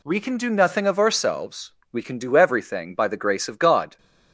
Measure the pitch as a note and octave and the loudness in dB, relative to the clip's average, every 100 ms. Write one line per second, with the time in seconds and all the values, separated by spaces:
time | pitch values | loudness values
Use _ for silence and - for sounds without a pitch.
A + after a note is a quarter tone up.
0 | C#3+ G3+ C4 B3 A#3+ G#3 F3+ G#3+ G3+ F#3+ | -4 -4 -4 -4 -2 2 2 2 0 2
1 | G#3+ - A2 D2+ G2+ - - _ _ A#2 | 2 2 -2 -4 -10 -12 -18 _ _ -8
2 | A2 B2+ A#2+ C3+ - B2 - F#2+ E2+ F2+ | -6 -8 2 4 4 2 -4 -8 -6 -2
3 | G#2 G2+ G2+ G2 - G#2+ E3+ C3 D#2+ - | -2 0 -2 -2 -4 0 2 2 0 -14
4 | _ _ _ | _ _ _